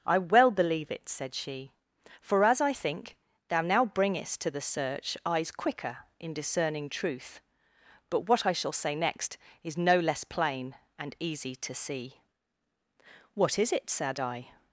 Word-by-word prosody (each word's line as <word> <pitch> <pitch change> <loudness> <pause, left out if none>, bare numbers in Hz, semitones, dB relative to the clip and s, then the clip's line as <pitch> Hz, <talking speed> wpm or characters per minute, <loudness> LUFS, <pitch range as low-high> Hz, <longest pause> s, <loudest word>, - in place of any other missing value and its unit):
'I - - +5
well 225 +8 +8
believe 165 -6 0
it,' - - -7
said 135 -2 -5
she; 135 -1 -7 0.5
'for, 200 0 +3
as 240 +4 +7
I 285 -1 +3
think, 270 - -5 0.3
thou 165 -1 +3
now 195 +10 +4
bringest 195 -4 -1
to 165 - -1
the 145 - -7
search 140 -1 -3
eyes 165 -1 0
quicker 295 - -5 0.2
in 165 -1 -8
discerning 150 -1 -1
truth; 140 -3 -5 0.7
but 475 - -2
what 235 -4 +4
I 185 - +5
shall 165 - -2
say 150 -2 -1
next 160 +1 -2 0.3
is 165 -1 -7
no 180 +1 +6
less 160 -4 0
plain 135 -5 -3 0.2
and 145 -3 -9
easy 145 -6 -5
to 130 - -7
see.' 135 -2 -6 1.1
'What - - +2
is 215 +4 +3
it?' - - -1
said 135 -2 0
I. 125 -1 -6
160 Hz, 165 wpm, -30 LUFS, 140-185 Hz, 1.1 s, well